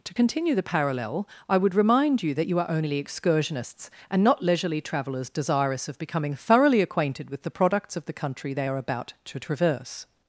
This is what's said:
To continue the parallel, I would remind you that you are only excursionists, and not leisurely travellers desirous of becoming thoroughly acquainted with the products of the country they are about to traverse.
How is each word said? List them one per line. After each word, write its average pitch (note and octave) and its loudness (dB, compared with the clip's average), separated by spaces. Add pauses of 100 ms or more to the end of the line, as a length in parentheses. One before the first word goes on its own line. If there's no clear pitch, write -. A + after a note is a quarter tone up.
To - -14
continue D4 0
the F#3+ 0
parallel, C#3 -2 (220)
I F#3+ 4
would F#3 2
remind A#3+ 4
you D3+ 0
that D#3+ 0
you F3 0
are E3+ -2
only D#3 0
excursionists, D3 -2 (200)
and F#3+ 4
not B3 4
leisurely E3+ 0
travellers C3 -6
desirous C#3 -2
of C3+ -12
becoming D3+ -4
thoroughly A#3+ 6
acquainted C#3 -2
with C3+ -8
the D#3+ -6
products F#3+ 0
of D#3 -8
the D#3 -10
country C#3 -6
they C3+ -2
are C3+ -2
about B2+ -6 (100)
to - -12
traverse. C#3+ -2 (220)